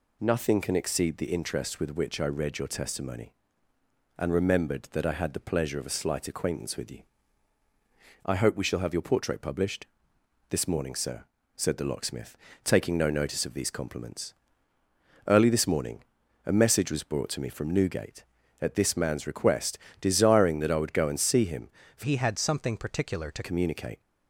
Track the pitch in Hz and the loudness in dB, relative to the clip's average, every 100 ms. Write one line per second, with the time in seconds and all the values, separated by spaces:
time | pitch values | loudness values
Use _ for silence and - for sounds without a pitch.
0 | _ _ 107 117 - 104 - 92 - - | _ _ 0 2 2 2 2 -2 0 0
1 | 85 73 82 87 80 73 64 - 76 73 | 0 0 -4 -2 -2 -4 -4 -6 -6 -2
2 | 71 - 73 71 73 - - - 69 - | -4 -2 -2 -2 -4 -4 -6 -6 -6 -6
3 | 67 60 57 _ _ _ _ _ _ _ | -8 -10 -12 _ _ _ _ _ _ _
4 | _ - 87 85 90 90 78 67 - 78 | _ -4 2 4 4 4 2 -6 -4 -2
5 | 80 76 82 67 - 87 76 71 67 - | -2 -2 -4 -4 -2 -2 0 -4 -6 -4
6 | 80 67 - - 90 78 58 - - 62 | -2 -4 -6 -4 -2 -2 -6 -10 -10 -14
7 | _ _ _ _ _ _ _ _ _ _ | _ _ _ _ _ _ _ _ _ _
8 | - - - 95 110 - 95 90 90 82 | -20 -10 -2 4 4 4 -2 0 0 0
9 | - 110 - 64 - 73 98 - - _ | 0 0 0 -6 -6 -2 -2 -4 -14 _
10 | _ _ _ _ _ 90 - 80 65 62 | _ _ _ _ _ -4 0 -2 -4 -6
11 | 69 60 - _ _ - - 73 69 62 | -6 -8 -16 _ _ -4 -2 0 -4 -4
12 | - 62 55 - - - - 98 - 85 | -6 -8 -12 -20 -20 -10 4 4 4 2
13 | 78 73 73 - 69 65 65 - 64 62 | 2 2 -2 -2 -6 -4 -6 -6 -10 -10
14 | 58 - - _ _ _ _ _ _ _ | -12 -12 -14 _ _ _ _ _ _ _
15 | _ _ - 104 117 113 - 78 60 55 | _ _ 6 8 8 4 2 0 -2 -10
16 | _ _ _ _ - 101 113 107 87 78 | _ _ _ _ 0 4 6 4 0 -4
17 | - 73 - - 64 - 76 95 95 58 | -4 -4 -4 -6 -8 -6 0 2 2 -2
18 | 50 - _ _ _ _ 82 - 98 - | -10 -18 _ _ _ _ -2 0 0 0
19 | 80 76 76 - 117 73 - - - - | -2 -2 -6 2 2 2 -4 -8 -20 -4
20 | 98 92 110 110 90 76 78 80 76 - | 0 4 8 8 6 2 0 0 0 0
21 | 76 73 - 127 98 67 55 - - _ | 0 0 2 2 2 -4 -10 -20 -20 _
22 | 135 135 127 104 - 143 127 110 - - | -4 -2 -2 -2 -2 -2 -4 -6 -6 -6
23 | 147 90 76 - - 87 87 73 60 53 | -4 -6 -6 -10 -4 0 0 -2 -8 -12
24 | _ _ | _ _